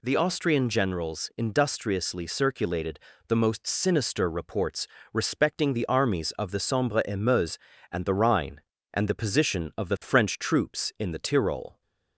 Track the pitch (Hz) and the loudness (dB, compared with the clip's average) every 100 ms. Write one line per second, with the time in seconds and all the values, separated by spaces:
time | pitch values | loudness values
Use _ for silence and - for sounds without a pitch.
0 | 120 135 175 - 170 147 123 110 95 90 | 0 2 2 0 2 2 2 2 0 0
1 | 82 80 - - 113 120 147 - 110 95 | -4 -6 -10 -4 0 2 0 -2 0 0
2 | - 90 82 - 135 - 98 85 80 78 | 0 -6 -6 -2 -2 0 -2 0 -2 -8
3 | - - _ 113 110 107 - - 185 170 | -18 -20 _ 2 2 0 -6 -2 2 2
4 | - - 90 82 - 104 82 - - - | 0 -2 -2 -2 -4 -2 -2 -4 -12 -14
5 | - 110 - - 151 - 143 120 110 127 | -4 -4 -4 0 0 2 0 0 0 2
6 | 135 90 80 - 98 98 - 131 127 107 | 2 0 -2 -6 -4 -4 -2 0 2 0
7 | - 98 110 120 82 - - - - 90 | 0 0 2 2 0 -6 -18 -20 -8 -4
8 | 90 98 113 101 69 71 _ _ _ - | 0 2 4 2 0 -10 _ _ _ -2
9 | 101 95 107 104 156 95 80 - 90 98 | 0 0 0 2 2 -2 -4 -6 -4 -4
10 | - 131 107 - - 151 98 - - _ | 2 2 2 -2 0 0 0 -6 -10 _
11 | 101 80 - 139 98 69 - _ _ _ | -4 -4 0 0 2 -2 -8 _ _ _
12 | _ | _